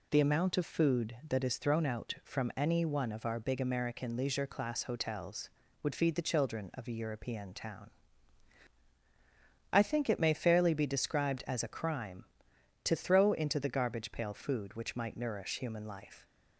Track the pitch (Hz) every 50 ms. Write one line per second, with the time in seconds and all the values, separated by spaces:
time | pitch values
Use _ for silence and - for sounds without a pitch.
0 | _ _ - 147 143 143 147 156 180 185 - 185 170 - - - 160 143 127 120
1 | 117 113 117 120 147 151 131 131 131 127 - - - 147 147 170 160 139 120 113
2 | - - - - _ - - 143 127 120 - - 143 160 170 170 170 160 143 143
3 | 131 113 107 110 - 120 117 117 110 135 131 127 131 127 127 123 123 120 117 -
4 | 127 117 117 120 135 143 135 - 139 135 - - 123 117 117 - - - 120 117
5 | - 120 110 98 87 87 107 - - - _ _ _ _ _ _ - 147 - -
6 | 165 170 151 - - - - 156 139 120 - 110 101 - - - 110 123 117 113
7 | 113 110 110 107 - 120 117 107 101 92 98 - - 110 101 95 104 - _ _
8 | _ _ _ - - - - - - - - - - - _ _ _ _ _ _
9 | _ _ _ _ _ _ _ - - - _ _ _ _ - 202 214 - - 302
10 | 277 - 214 - 160 160 156 - - 170 170 180 180 175 160 143 151 135 139 131
11 | - - - 147 143 139 139 127 - - 131 113 - 110 - - - 165 156 131
12 | 113 98 90 92 - _ _ _ _ _ _ _ _ _ _ _ _ - 165 -
13 | - - 185 190 202 208 185 - 156 147 - 147 135 135 - 139 127 120 113 117
14 | 107 - - - 113 104 101 - - - 135 113 101 98 - 110 113 - - 123
15 | 117 113 - - 120 117 107 101 95 - - - 131 117 110 107 107 107 101 95
16 | - - - - - _ _ _ _ _ _